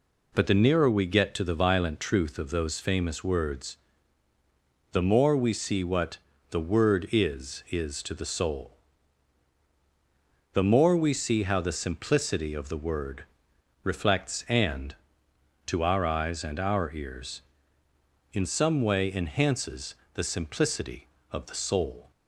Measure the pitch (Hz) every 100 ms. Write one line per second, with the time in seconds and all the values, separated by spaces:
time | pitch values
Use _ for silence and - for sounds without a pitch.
0 | _ _ _ - 98 101 120 160 139 104
1 | 92 101 95 - 87 82 90 92 87 76
2 | - 107 78 - 73 85 80 - - 95
3 | 87 80 95 90 76 69 - - _ _
4 | _ _ _ _ _ _ _ _ _ 95
5 | 92 110 147 147 120 104 - 98 87 90
6 | 82 - _ _ _ 87 80 110 110 95
7 | - 113 87 67 67 - - 87 78 71
8 | - 80 - - 85 69 58 _ _ _
9 | _ _ _ _ _ _ _ _ _ _
10 | _ _ _ _ _ - 98 120 170 175
11 | 156 131 - 110 95 95 87 85 92 82
12 | - 147 - 90 78 76 69 82 80 78
13 | 69 67 - _ _ _ _ _ 95 87
14 | 107 95 - - - 120 95 69 67 -
15 | _ _ _ _ _ _ - 87 82 95
16 | 85 80 80 85 80 73 95 101 78 78
17 | 69 64 - - _ _ _ _ _ _
18 | _ _ _ 101 90 - 156 151 110 98
19 | 95 95 82 - 147 127 - 65 - -
20 | _ - 87 - 82 - 151 - - 62
21 | - _ _ 76 - - - 98 71 62
22 | - _